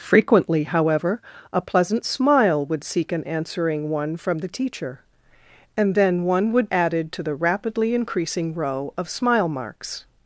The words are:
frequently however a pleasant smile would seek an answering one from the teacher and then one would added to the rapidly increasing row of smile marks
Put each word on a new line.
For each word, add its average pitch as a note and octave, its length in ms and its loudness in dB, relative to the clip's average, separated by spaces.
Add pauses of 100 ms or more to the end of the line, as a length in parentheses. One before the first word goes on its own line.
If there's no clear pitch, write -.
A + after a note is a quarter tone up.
frequently E3+ 600 4
however D#3+ 580 0 (320)
a F#3 80 0
pleasant F#3 440 0
smile A3+ 600 2
would D3 180 -4
seek - 280 -4
an E3 140 -2
answering D#3 640 -2
one D3+ 300 -2
from E3+ 220 -2
the F3+ 80 -6
teacher E3+ 540 -8 (760)
and G3+ 160 2
then F3+ 320 2
one F#3 300 2
would A#3+ 160 2
added E3 440 0
to D#3+ 100 -8
the D3+ 100 -2
rapidly A3 640 -2
increasing E3+ 580 -2
row C#3 420 -4
of F3 140 -6
smile A#3 380 2
marks - 580 -8 (200)